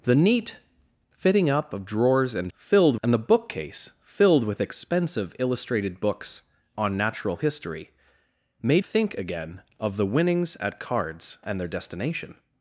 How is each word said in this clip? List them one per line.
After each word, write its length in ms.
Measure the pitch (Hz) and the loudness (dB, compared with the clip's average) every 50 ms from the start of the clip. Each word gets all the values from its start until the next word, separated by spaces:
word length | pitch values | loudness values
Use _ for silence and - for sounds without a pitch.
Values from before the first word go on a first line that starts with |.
| _ | _
The 120 | 123 123 | 4 4
neat 420 | 143 170 202 247 240 226 - - - _ _ _ _ _ _ _ _ _ _ | 6 6 6 4 2 -2 -6 -16 -16 _ _ _ _ _ _ _ _ _ _
fitting 360 | _ _ - 185 190 208 180 | _ _ 0 2 4 4 2
up 260 | 143 139 147 151 - - | 4 2 0 -2 -4 -10
of 120 | 101 95 | -10 -8
drawers 480 | 95 107 107 120 127 131 131 131 127 120 | -4 0 2 4 4 4 4 2 0 -2
and 180 | 90 90 90 _ | -4 -6 -6 _
filled, 400 | _ - - 208 202 180 151 120 110 | _ -2 2 4 6 6 6 4 2
and 120 | - 120 120 | 2 2 2
the 60 | 113 | 2
bookcase 760 | 113 - 220 233 233 - - 85 78 73 - - - - _ _ _ | 4 2 2 2 2 -4 -8 -8 -8 -6 -6 -8 -8 -8 _ _ _
filled 400 | - - - 202 196 170 139 113 | -20 0 4 6 6 6 4 4
with 160 | 107 101 - | 0 -2 -2
expensive 760 | 104 - - - - _ 170 180 175 165 - 120 98 85 - - | -4 -4 -4 -10 -6 _ -2 -2 0 -2 -2 -4 -4 -6 -4 -4
illustrated 640 | 127 127 127 120 - - 123 107 98 98 87 87 | -2 -2 -2 -4 -4 -2 -2 -2 -2 -2 -4 -2
books 400 | - 104 98 - - - - - _ _ _ _ _ _ _ | -2 -2 -2 -2 -8 -10 -10 -12 _ _ _ _ _ _ _
on 200 | - 107 101 98 | -4 -2 -2 0
Natural 400 | 98 104 110 110 - - 104 87 | 0 -2 -2 -2 -4 -4 -4 -4
History, 540 | - - 151 - - - 87 78 80 85 _ _ _ _ _ _ _ _ _ _ _ _ _ _ _ | -2 -2 -4 -4 -4 -8 -10 -10 -10 -14 _ _ _ _ _ _ _ _ _ _ _ _ _ _ _
made 220 | - 117 147 180 | 0 2 2 2
think 360 | 196 - - 220 220 196 - | 0 0 -2 0 0 0 -4
again 480 | - 95 87 85 82 80 80 87 92 _ _ _ _ | -8 -8 -6 -6 -8 -8 -10 -12 -16 _ _ _ _
of 160 | 110 107 98 | -6 -4 0
the 80 | 104 104 | 0 -2
winnings 500 | 95 107 147 170 180 175 175 175 156 - | 0 2 2 2 2 2 0 -2 -4 -6
at 220 | - - 101 - _ | -6 -6 -6 -6 _
cards 600 | - - 127 113 87 80 80 82 - - - _ | -8 -4 -2 -2 -2 -4 -8 -10 -10 -10 -12 _
and 160 | _ - 101 92 | _ -6 -4 -4
their 80 | 90 | -4
destination. 720 | 85 90 87 - - - 87 107 151 160 - - - - _ _ _ _ _ | -4 -6 -6 -6 -8 -8 -6 -6 -6 -6 -6 -10 -12 -18 _ _ _ _ _